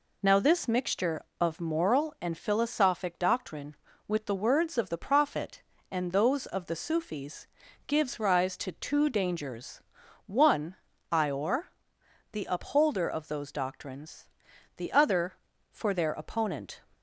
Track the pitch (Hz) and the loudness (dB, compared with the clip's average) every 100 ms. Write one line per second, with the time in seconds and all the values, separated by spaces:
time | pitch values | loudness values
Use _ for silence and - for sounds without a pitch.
0 | _ _ 196 196 226 349 - 233 - - | _ _ 4 4 6 2 2 0 0 -2
1 | 175 156 - _ 170 156 170 156 180 254 | -2 -2 -8 _ -2 0 -2 0 4 2
2 | 311 _ 175 165 - 208 233 - 196 180 | 0 _ -6 -4 -2 0 -2 2 2 2
3 | 180 _ 180 240 - 151 143 - _ _ | -6 _ 0 0 -2 -10 -10 -14 _ _
4 | - 214 - 196 214 285 339 - 185 - | -4 -2 0 0 2 2 2 -2 -2 -6
5 | - 285 294 151 113 - _ _ _ 180 | 2 2 2 -2 -6 -12 _ _ _ -4
6 | 180 190 233 277 - 196 175 165 - 330 | 0 2 2 0 -4 -8 -4 -8 -2 -4
7 | - 147 139 - - _ - - - 294 | -2 -8 -8 -12 -20 _ -20 -20 -2 0
8 | 269 - 214 180 185 - - - - 294 | 0 -2 2 4 2 -2 -10 -8 -2 0
9 | 302 214 185 175 143 117 - - _ _ | 2 0 0 -2 -6 -8 -12 -18 _ _
10 | - - - 208 302 156 156 - _ _ | -20 -20 -6 4 4 4 -2 -10 _ _
11 | _ 160 151 139 156 254 359 _ _ _ | _ 0 0 0 -2 -2 -4 _ _ _
12 | _ _ _ 214 - 180 - 285 311 214 | _ _ _ -8 -4 -4 0 2 2 2
13 | 170 156 147 151 143 147 131 - 143 135 | -2 -4 -6 -6 -6 -4 -6 -6 -12 -12
14 | 156 - - _ _ - _ - 180 185 | -12 -18 -20 _ _ -20 _ -10 0 2
15 | 302 185 175 _ _ _ _ - 214 180 | 2 2 0 _ _ _ _ -4 -2 0
16 | 160 - - 226 214 139 98 - _ _ | -2 -2 -6 -2 -2 -4 -8 -16 _ _